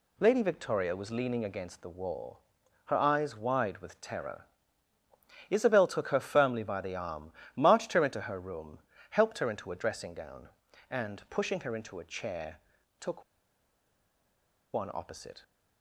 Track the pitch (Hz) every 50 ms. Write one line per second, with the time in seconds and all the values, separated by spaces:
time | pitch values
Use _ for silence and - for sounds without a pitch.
0 | _ _ _ _ 180 220 254 262 220 180 160 - - - 113 101 92 85 90 95
1 | 101 104 113 120 127 123 120 120 110 101 95 101 90 87 - - - 92 85 90
2 | 92 92 80 62 58 62 - - _ _ _ _ _ _ _ _ _ - 147 98
3 | 135 147 147 147 151 143 113 107 107 120 131 131 117 101 87 - 90 80 - _
4 | - - 117 90 71 65 50 50 - _ _ _ _ _ _ _ _ _ _ _
5 | _ _ - _ _ _ - - - _ 180 214 - 226 214 202 185 - - 160
6 | - - 143 131 - - - 147 143 131 120 113 107 110 101 95 92 95 92 90
7 | 90 85 78 76 76 80 - - - - _ 127 139 170 214 226 - - - 180
8 | 151 135 - 110 95 - 101 92 90 95 90 80 78 76 78 - _ _ _ -
9 | - _ - - 220 220 220 - 151 120 107 - - 92 87 90 - 82 - -
10 | - 90 85 85 80 71 65 65 - - _ _ _ _ - - - _ - 127
11 | 113 104 101 95 - _ - - 202 - 202 170 - 131 113 110 110 - 101 87
12 | 82 - - - - 110 90 82 80 78 78 - _ _ _ _ _ _ _ _
13 | - 185 165 - - _ _ _ _ _ _ _ _ _ _ _ _ _ _ _
14 | _ _ _ _ _ _ _ _ _ _ _ _ _ _ - 113 98 98 - -
15 | - - - - - - - - - _ _ _ _ _ _ _